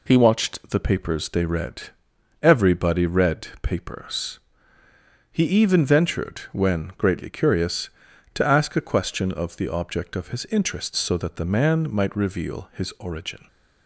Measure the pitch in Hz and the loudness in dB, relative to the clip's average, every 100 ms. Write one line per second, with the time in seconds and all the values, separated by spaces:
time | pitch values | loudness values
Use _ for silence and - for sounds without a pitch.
0 | - 127 117 113 - - - 101 - 95 | 4 6 6 4 -4 -8 -4 -2 2 0
1 | - 80 - 87 85 85 73 - - _ | 0 -4 -2 -2 0 -2 -4 -10 -20 _
2 | _ _ _ _ 156 139 95 87 87 85 | _ _ _ _ 4 6 4 4 0 2
3 | 87 90 87 78 - - - 87 - - | 2 2 2 0 -10 -6 -4 -4 -8 -16
4 | - - - - _ _ _ _ _ _ | -10 -10 -10 -14 _ _ _ _ _ _
5 | _ _ _ - 170 196 214 180 135 147 | _ _ _ -2 0 2 4 4 4 4
6 | 170 - - - - - 95 85 80 - | 2 -4 -8 -12 -10 0 0 0 -4 0
7 | 98 87 - - 151 92 85 - - _ | 0 0 -6 0 2 2 0 -4 -10 _
8 | _ _ _ - - 143 151 160 - 101 | _ _ _ -4 2 2 2 -4 0 -2
9 | - - 95 78 87 - 73 85 87 85 | -2 -4 -4 -2 -6 -4 -4 -4 -4 -6
10 | - 92 - 123 - 214 185 - - - | -6 -8 -8 -10 -2 0 0 -4 -8 -6
11 | - 87 82 - 85 104 151 160 156 107 | -2 -2 -2 -4 -2 2 2 0 -2 -2
12 | 98 104 98 90 76 87 90 - 92 - | -2 0 -2 -2 -6 -8 -12 -8 -8 -6
13 | 90 80 - - _ _ _ _ | -10 -8 -10 -16 _ _ _ _